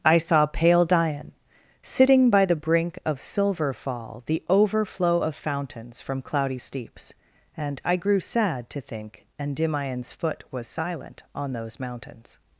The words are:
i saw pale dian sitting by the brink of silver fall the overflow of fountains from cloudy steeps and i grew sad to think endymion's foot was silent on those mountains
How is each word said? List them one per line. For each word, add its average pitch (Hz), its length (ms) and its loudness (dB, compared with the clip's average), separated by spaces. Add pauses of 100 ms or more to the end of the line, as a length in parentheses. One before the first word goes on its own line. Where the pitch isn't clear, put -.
i 160 140 6
saw 156 300 4
pale 175 380 4
dian 156 480 0 (500)
sitting 262 460 6
by 202 160 6
the 180 100 2
brink 165 520 0
of 143 140 -2
silver 180 540 0
fall 120 540 -8
the 156 220 -2
overflow 202 720 2
of 156 140 -2
fountains 135 680 -6
from 135 200 -6
cloudy 135 380 -2
steeps - 580 -6 (420)
and 143 280 -4
i 185 120 0
grew 196 240 0
sad 160 500 -2
to 139 100 -4
think 110 440 -12 (140)
endymion's 143 760 -2
foot - 380 -4
was 120 160 -4
silent 165 560 -4 (120)
on 139 200 -4
those 113 260 -8
mountains 123 600 -10 (200)